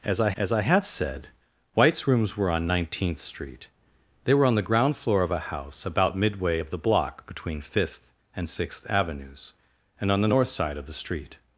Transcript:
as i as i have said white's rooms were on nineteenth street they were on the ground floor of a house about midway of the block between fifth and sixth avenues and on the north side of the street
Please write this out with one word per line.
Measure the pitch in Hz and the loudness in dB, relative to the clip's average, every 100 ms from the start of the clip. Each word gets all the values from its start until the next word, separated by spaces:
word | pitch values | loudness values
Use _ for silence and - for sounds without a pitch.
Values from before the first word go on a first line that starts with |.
as | - 95 | -2 0
i | 107 95 | 0 0
as | 98 | 0
i | 110 | 0
have | 104 185 - | 2 2 2
said | - 73 67 - _ _ _ _ | -4 -4 -6 -14 _ _ _ _
white's | - 139 160 - | 4 4 4 2
rooms | 123 107 - | 2 2 0
were | 95 | 0
on | 82 85 | 2 2
nineteenth | 90 80 - 92 82 | 0 0 -2 -2 -2
street | - - 69 62 - _ _ _ _ _ | -8 -8 -12 -12 -20 _ _ _ _ _
they | - | 2
were | 143 131 | 4 6
on | |
the | 110 | 4
ground | 95 113 139 147 | 2 2 2 0
floor | - 98 | 0 2
of | 87 | 2
a | 85 - | -2 -4
house | 78 69 - | -8 -8 -8
about | 92 82 92 95 | -4 0 0 2
midway | 107 98 90 82 | 0 0 -2 -2
of | 78 | -4
the | 87 | -4
block | 113 101 67 - | 2 2 0 -8
between | - - 85 76 | -16 -10 -8 -8
fifth | - 107 85 - _ _ _ | -2 0 0 -4 _ _ _
and | - 90 | -8 -6
sixth | - 85 - - | -4 -6 -6 -2
avenues | 101 87 71 69 71 - _ _ _ _ _ | 0 0 -6 -12 -14 -16 _ _ _ _ _
and | 101 | 2
on | 98 | 2
the | 107 | 4
north | 131 127 | 2 2
side | - 78 73 | -2 -4 -4
of | |
the | 69 | -10
street | 76 - 82 65 - _ | -10 -8 -8 -8 -20 _